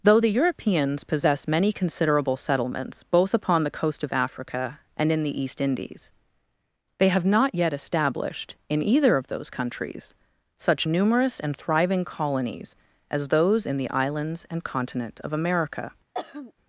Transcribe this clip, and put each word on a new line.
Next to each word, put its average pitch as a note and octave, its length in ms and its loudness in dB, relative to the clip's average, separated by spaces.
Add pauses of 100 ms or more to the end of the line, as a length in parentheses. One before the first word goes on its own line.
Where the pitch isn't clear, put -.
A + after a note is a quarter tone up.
Though G#3 160 8
the A3 140 4
Europeans F#3+ 720 2
possess D3 420 2
many F3+ 280 2
considerable D3 640 0
settlements B2+ 640 -2
both F#3 300 2
upon E3 300 2
the C#3+ 60 0
coast - 320 -4
of C#3 120 -4
Africa B2+ 640 -4 (160)
and D#3 160 2
in D#3 120 0
the D3 180 -4
East C3 180 -6
Indies, - 520 -4 (880)
they F#3+ 100 6
have F3+ 160 2
not G#3+ 300 2
yet E3+ 180 0
established, - 840 -4 (140)
in D3+ 140 0
either A#3 340 4
of C3 80 -2
those - 240 -6
countries, - 640 -8 (420)
such - 300 0
numerous A3 560 0
and D3 160 -2
thriving F3+ 480 0
colonies C3 720 -4 (340)
as C#3+ 200 -4
those F#3+ 360 2
in C#3 120 -4
the C3 120 -4
islands D3 600 -4
and E3 140 -6
continent B2 600 -6
of D3 80 -6
America. D#3+ 640 -4 (720)